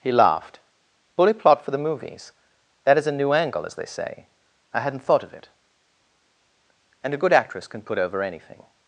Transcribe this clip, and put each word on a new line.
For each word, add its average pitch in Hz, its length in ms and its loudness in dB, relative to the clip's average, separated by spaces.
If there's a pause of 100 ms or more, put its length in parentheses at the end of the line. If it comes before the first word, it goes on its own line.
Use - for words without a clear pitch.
He 131 100 -2
laughed. 98 480 4 (560)
"Bully 196 200 4
plot 151 280 4
for - 60 -10
the 139 80 -4
movies. 147 540 -10 (540)
That 143 120 4
is 147 80 -2
a 151 60 -2
new 139 220 -2
angle, 143 340 -2
as - 100 -14
they - 100 -10
say. - 420 -12 (460)
I 117 60 -2
hadn't 135 240 -6
thought 143 220 2
of 87 80 -20
it. - 160 -20 (1500)
And 139 100 -6
a 143 40 -6
good 175 160 0
actress - 340 0
can 107 160 -14
put 104 160 -6
over 95 240 -2
anything. 90 400 -10 (240)